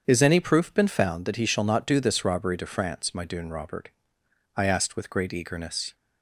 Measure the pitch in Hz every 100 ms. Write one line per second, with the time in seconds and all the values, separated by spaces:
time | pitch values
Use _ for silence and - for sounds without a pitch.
0 | - 120 139 175 - 160 170 - 202 -
1 | 95 82 92 104 113 - 104 113 - 143
2 | 123 - 98 90 92 90 85 - 92 -
3 | - 92 85 87 82 80 78 87 - _
4 | _ _ _ _ _ - 98 92 - -
5 | - 98 92 90 82 87 82 - - _
6 | _ _